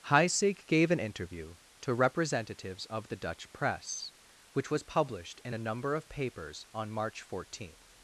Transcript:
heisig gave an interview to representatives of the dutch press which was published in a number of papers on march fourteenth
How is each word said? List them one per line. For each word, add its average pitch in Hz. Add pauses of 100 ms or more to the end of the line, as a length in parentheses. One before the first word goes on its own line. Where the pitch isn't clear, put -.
heisig 180
gave 160
an 170
interview 85 (260)
to 127
representatives 120
of 110
the 113
dutch 90
press - (400)
which -
was 151
published 120
in 120
a 113
number 117
of 156
papers 90
on 110
march 110
fourteenth -